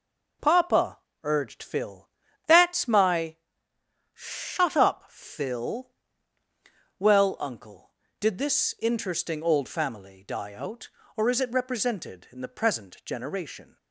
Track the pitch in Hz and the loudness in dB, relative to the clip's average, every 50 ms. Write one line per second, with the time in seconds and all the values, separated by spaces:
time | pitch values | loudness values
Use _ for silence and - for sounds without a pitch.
0 | _ _ _ _ _ _ _ _ - 294 339 359 339 349 226 180 123 95 - _ | _ _ _ _ _ _ _ _ 2 4 4 4 4 4 4 2 2 2 -6 _
1 | _ _ _ _ - 147 151 147 135 110 - _ - - - 143 120 104 98 92 | _ _ _ _ -2 0 0 0 0 -4 -10 _ -14 -6 -4 -4 -4 -4 -10 -16
2 | _ _ _ _ _ _ _ _ _ - 320 349 359 339 - - - - 220 208 | _ _ _ _ _ _ _ _ _ 6 6 6 6 4 0 -6 -2 4 4 6
3 | 190 185 175 165 165 160 160 _ _ _ _ _ _ _ _ _ _ _ _ _ | 6 6 2 0 -2 -4 -8 _ _ _ _ _ _ _ _ _ _ _ _ _
4 | _ _ _ - - - - - - - - - 359 339 - 311 233 160 - - | _ _ _ -18 -14 -12 -12 -12 -10 -10 0 0 0 2 4 4 4 4 4 -2
5 | _ _ - - - - - - 143 131 123 120 117 143 190 247 262 _ _ _ | _ _ -20 -20 -20 -18 -6 -6 -4 -4 -2 -4 -4 -4 -4 -6 -8 _ _ _
6 | _ _ _ _ _ _ _ _ _ _ _ _ _ _ _ _ _ _ _ _ | _ _ _ _ _ _ _ _ _ _ _ _ _ _ _ _ _ _ _ _
7 | 190 214 208 196 202 196 - - - 139 123 107 - 110 101 - _ _ _ _ | 4 6 6 6 6 2 0 -4 -6 -8 -8 -10 -14 -18 -20 -20 _ _ _ _
8 | _ _ _ _ - 214 185 185 269 294 - - - - - _ 214 233 240 220 | _ _ _ _ 0 0 0 0 -4 -2 -2 -2 -2 -4 -4 _ -2 -2 -2 -2
9 | - 190 170 - - - 160 151 156 170 156 143 131 - - 170 156 135 117 104 | -4 -4 -6 -4 -4 -6 -6 -2 0 2 2 2 0 -4 -4 -4 -4 -4 -4 -10
10 | 95 98 95 95 95 - 123 110 101 104 101 104 131 180 233 233 - - _ _ | -16 -18 -20 -20 -10 -8 -6 -6 -6 -8 -10 -10 -10 -10 -10 _ -16 -20 _ _
11 | _ _ _ - 214 240 247 220 269 233 226 254 247 - 254 214 - 247 226 175 | _ _ _ 0 0 2 2 0 -2 0 0 -2 0 0 -4 -2 -2 -2 -2 -4
12 | - 117 95 87 - - - 127 127 123 _ - 220 226 180 120 101 95 - - | -8 -12 -14 -14 -18 -16 -8 -8 -8 -8 _ 0 0 0 0 -2 -10 -14 -20 -18
13 | _ - 139 117 120 143 175 196 165 - - - - - _ _ _ _ | _ -8 -8 -6 -6 -6 -6 -6 -8 -8 -12 -16 -18 -20 _ _ _ _